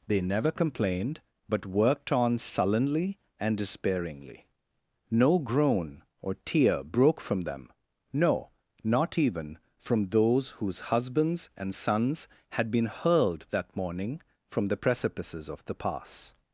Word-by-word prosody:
They 100 -2 +2
never 100 +11 +1
complained, 125 - -1 0.3
but 105 0 -2
worked 115 +9 +2
on 120 -1 +3
sullenly 140 - +1 0.2
and 110 +1 0
despairingly; 90 -8 -3 0.6
no 130 +10 +5
groan 115 - 0 0.2
or - - -4
tear 70 - +2
broke 125 - +4
from 100 -2 -2
them, 70 -7 -8 0.4
no, - - +2 0.3
not 125 +11 +1
even 85 - 0 0.2
from 110 -5 0
those 115 +6 +3
whose 95 -6 -4
husbands 155 +9 0
and 95 0 -5
sons 115 +11 +2 0.2
had 115 -2 -1
been 115 0 +2
hurled 115 - +2
that - - -4
morning 95 - -5 0.3
from 100 -4 -1
the 105 - -1
precipices 95 - 0
of - - -10
the - - -6
pass. - - -5
110 Hz, 130 wpm, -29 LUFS, 95-135 Hz, 0.6 s, no